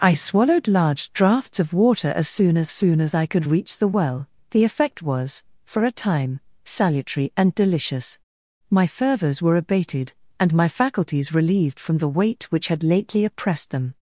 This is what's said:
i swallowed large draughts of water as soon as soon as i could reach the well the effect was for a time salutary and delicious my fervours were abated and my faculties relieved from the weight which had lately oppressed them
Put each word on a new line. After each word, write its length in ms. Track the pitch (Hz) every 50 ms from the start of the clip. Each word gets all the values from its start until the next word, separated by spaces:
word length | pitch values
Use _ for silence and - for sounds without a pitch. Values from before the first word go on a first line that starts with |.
| -
i 120 | 185 165
swallowed 520 | - - - - 196 240 277 339 349 -
large 460 | 220 196 185 170 151 143 - - - _
draughts 460 | - 196 190 220 262 - - - -
of 140 | 170 156 170
water 380 | 175 214 247 226 - - 147 -
as 120 | 170 160
soon 300 | - - - 180 175 165
as 140 | 165 160 -
soon 320 | - - 202 180 165 156
as 140 | 160 151 -
i 100 | 160 160
could 240 | - - 180 156
reach 320 | 143 156 180 - - -
the 80 | - 214
well 400 | 196 196 208 170 135 127 127 139 _ _ _ _ _
the 140 | - 220 220
effect 360 | 220 - - 294 294 _ -
was 440 | 170 147 135 127 127 135 - - _ - - - _
for 200 | _ - 220 220
a 80 | 254
time 480 | - - - 208 170 147 135 127 131 139 _ - - _ _
salutary 680 | - - - 208 175 151 139 131 - - 143 135 - _
and 160 | - 190 185 -
delicious 640 | - 202 196 175 147 - - 139 127 123 - - _ _ _ _ _ _ _ _ _ _
my 200 | _ 196 190 185
fervours 520 | 165 - - 254 269 269 208 170 147 139 -
were 160 | 175 165 165
abated 580 | 175 170 - 196 190 170 - - 135 131 - _ _ - - _ _
and 120 | 185 175
my 160 | 160 165 170
faculties 640 | 160 - - 247 269 - - 170 - 156 143 139 -
relieved 460 | 156 160 160 165 190 202 170 143 -
from 200 | - - - 160
the 100 | 156 160
weight 400 | 147 139 165 202 220 226 _ - -
which 180 | - 160 -
had 140 | - 170 151
lately 420 | 160 160 175 196 202 - - 208 208
oppressed 460 | 214 _ - - 202 165 - - _
them 240 | - 131 127 127 135 _ _ _ _